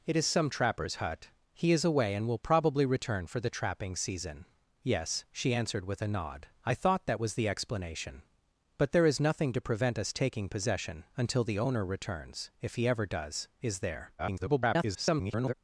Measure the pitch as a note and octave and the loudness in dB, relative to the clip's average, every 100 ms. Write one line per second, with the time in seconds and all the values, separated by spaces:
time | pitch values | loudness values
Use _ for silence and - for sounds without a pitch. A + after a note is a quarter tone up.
0 | - D#3+ - F3+ D3+ - A#2+ G2+ D#2 - | 2 2 4 2 2 2 0 0 -6 -4
1 | F2+ E2 - _ _ - E3+ E3 E3+ D3 | -4 -6 -14 _ _ -2 2 4 4 4
2 | G#2 G2+ A2+ A2+ - D#3+ D#3 C#3 C3+ B2+ | 2 0 0 -2 4 4 4 2 2 2
3 | - G2+ E2+ B2+ A2+ - G#2 F2+ F#2+ F#2 | 0 -2 -2 -4 -4 -2 -4 -2 -6 -4
4 | - F#2 F2 D2 F#2 _ _ _ C3 F#2 | -4 -4 -6 -10 -16 _ _ _ -2 0
5 | D#2+ - - - C3+ A#2+ A2 G#2+ F#2 G2 | 0 -6 -6 -2 0 0 0 -4 -4 -4
6 | G#2+ G2+ D#2 C#2 - _ - B2+ F#3 F#3 | -2 -2 -4 -10 -16 _ -4 2 2 2
7 | - A2 A2 - G#2+ F#2+ - G#2+ E2+ D#2+ | 0 -2 -2 0 0 0 -4 -6 -6 -8
8 | - - - _ _ _ _ - D3 F3 | -10 -12 -20 _ _ _ _ -2 2 6
9 | D#3+ C3 D3 D#3 C#3+ A#2+ - A2 B2+ A2+ | 6 6 0 2 0 0 -2 0 2 0
10 | G2+ - C3+ - G2 G#2+ A#2 F#2+ - E2 | -4 0 -2 0 -4 -2 0 -2 -4 -10
11 | - - A#2+ B2+ A2+ G2+ C3+ B2 F#2 F#2+ | -10 -4 0 2 2 0 0 0 -2 -4
12 | - E2+ C2+ - - _ A2 - A#2 A2+ | -4 -8 -8 -12 -12 _ -6 0 2 2
13 | G#2 F2+ D2+ - - _ B2 F#2+ F#2 C2+ | 0 -2 -4 -8 -10 _ -4 -2 -4 -4
14 | - - F#2 F#2+ F#2 C#3 A#2+ C3+ A2+ F#2+ | -10 -6 -4 -2 0 2 4 4 0 0
15 | - D#3 F#2+ A2 B2+ B2+ | 2 2 0 0 0 -2